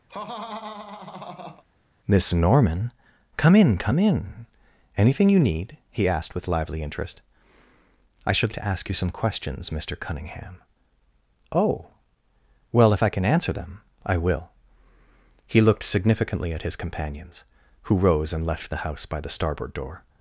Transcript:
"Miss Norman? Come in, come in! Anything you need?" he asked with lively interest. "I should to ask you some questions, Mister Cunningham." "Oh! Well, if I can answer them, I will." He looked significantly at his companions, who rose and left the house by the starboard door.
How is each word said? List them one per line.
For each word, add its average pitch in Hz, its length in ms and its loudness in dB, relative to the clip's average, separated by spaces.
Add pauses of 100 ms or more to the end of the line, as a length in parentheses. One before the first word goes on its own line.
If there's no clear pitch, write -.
(2000)
"Miss 98 260 2
Norman? 92 580 2 (460)
Come 165 180 6
in, 165 220 6
come 120 200 -2
in! 127 480 -2 (520)
Anything 135 320 6
you 196 100 6
need?" 90 380 0 (120)
he 95 200 0
asked 80 260 -2
with 90 140 -4
lively 80 340 -2
interest. - 380 -8 (1040)
"I 107 60 0
should 107 220 0
to - 120 -8
ask 95 240 -2
you 95 60 -2
some 90 160 0
questions, - 600 -4
Mister 78 240 -4
Cunningham." 87 600 -10 (960)
"Oh! - 380 0 (800)
Well, 113 200 8
if 101 100 2
I 107 60 4
can 92 160 0
answer 139 280 2
them, 80 280 -10 (240)
I 92 120 2
will." 82 340 0 (960)
He 110 140 4
looked 107 240 4
significantly 101 680 0
at 78 100 -6
his 85 140 -6
companions, 76 680 -10 (380)
who 101 160 2
rose 78 340 2
and 80 120 -4
left 78 240 -6
the - 160 -6
house 76 200 -6
by 76 160 -8
the - 100 -10
starboard 71 420 -4
door. 71 300 -10 (180)